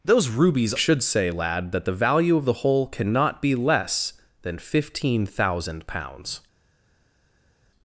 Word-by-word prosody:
Those - - +4
rubies 125 - +2
should 160 -6 +3
say, 90 -7 +1
lad, 85 +1 -4
that 95 - -3
the - - -1
value 155 - +3
of 145 - -3
the 120 - +3
whole 135 0 +1
cannot 130 +5 -1
be 140 -2 +2
less 145 +6 +1 0.3
than 85 -1 -7
fifteen 140 - -1
thousand 85 -5 -3
pounds. - - -8
120 Hz, 135 wpm, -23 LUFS, 90-145 Hz, 0.3 s, Those